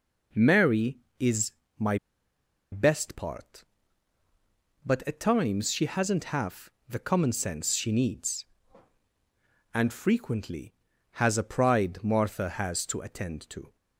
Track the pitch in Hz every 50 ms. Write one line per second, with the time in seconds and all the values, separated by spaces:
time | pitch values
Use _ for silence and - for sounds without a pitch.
0 | _ _ _ _ _ _ - 104 110 135 180 214 196 147 110 110 113 123 139 -
1 | _ _ _ _ 131 123 113 107 - - _ _ _ _ _ _ 110 104 101 101
2 | _ _ _ _ _ _ _ _ _ _ _ _ _ _ 101 101 104 147 156 -
3 | - - - - - 82 64 - - _ _ - _ _ _ _ _ _ _ _
4 | _ _ _ _ _ _ _ _ _ _ _ _ _ _ _ _ _ 131 131 131
5 | - 151 - _ - 208 240 233 170 107 98 101 110 - - - 156 - - 190
6 | 190 190 202 165 - - - 143 113 92 - - - - _ _ _ - 120 117
7 | _ - 185 185 165 127 113 - - 101 80 78 78 - - - - 113 107 117
8 | 131 110 76 67 - - - - - _ _ _ _ _ - - _ _ _ _
9 | _ _ _ _ _ _ _ _ _ _ _ _ _ _ - 113 117 117 - -
10 | - 196 226 233 - - 120 107 - - 87 76 64 - _ _ _ _ _ _
11 | _ _ _ - 120 117 104 110 101 - - - 127 127 123 110 98 90 87 -
12 | - 104 110 110 107 95 - - 98 87 - - 104 92 85 - - - - 98
13 | - 98 _ - 101 87 80 76 - _ - 90 - 71 _ _ _ _ _